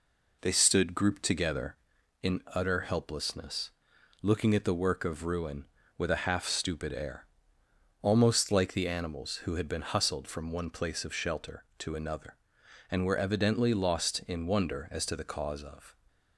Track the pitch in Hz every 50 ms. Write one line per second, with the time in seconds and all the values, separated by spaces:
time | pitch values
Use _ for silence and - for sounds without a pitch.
0 | _ _ _ _ _ _ _ _ - 95 92 - - - - 98 92 85 90 -
1 | 98 104 98 - - - 87 78 87 80 73 64 64 67 - _ _ _ _ _
2 | _ _ _ _ - 95 92 87 - - - 90 92 92 92 85 - - 92 82
3 | - - 78 73 - - - 78 - 73 - - - - _ _ _ _ _ _
4 | _ _ _ _ - 98 107 - - 110 104 104 - 104 90 85 92 92 87 -
5 | - 87 80 78 82 85 87 87 82 76 71 73 76 _ _ _ _ _ _ -
6 | 87 82 82 - - 92 90 90 - - - - - 92 82 76 76 76 65 62
7 | 73 67 64 - - _ _ _ _ _ _ _ _ _ _ _ _ _ _ _
8 | - 104 107 117 120 117 113 - - - 104 95 92 - - 98 90 87 87 87
9 | 85 80 76 69 64 - - - - 98 85 82 85 76 85 80 80 - - 104
10 | - - - 69 69 - - 82 80 82 82 87 85 80 - - 87 82 78 -
11 | - 80 - - - 87 80 76 - - 73 - _ _ _ _ - 80 78 78
12 | 78 76 78 78 - - - _ _ _ _ _ _ - - - - _ 98 92
13 | 92 92 90 - 95 95 107 98 101 104 110 117 120 120 113 98 92 90 85 82
14 | - - - - - - 90 85 82 85 101 104 92 76 69 67 - - - -
15 | - - 85 76 76 - - 76 73 73 76 73 73 71 71 - - - - _
16 | _ _ _ _ _ _ _